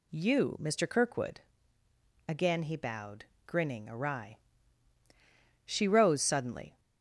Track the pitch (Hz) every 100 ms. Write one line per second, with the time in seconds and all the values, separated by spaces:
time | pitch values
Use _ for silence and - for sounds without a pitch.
0 | _ 156 190 277 160 - 156 - 170 233
1 | 240 - - - _ _ _ _ _ _
2 | _ _ - 156 180 170 151 156 123 110
3 | 104 107 - _ - 170 160 117 110 113
4 | 143 135 104 110 _ _ _ _ _ _
5 | _ _ _ _ _ _ - - 202 220
6 | 208 147 - 147 123 87 - _ _ _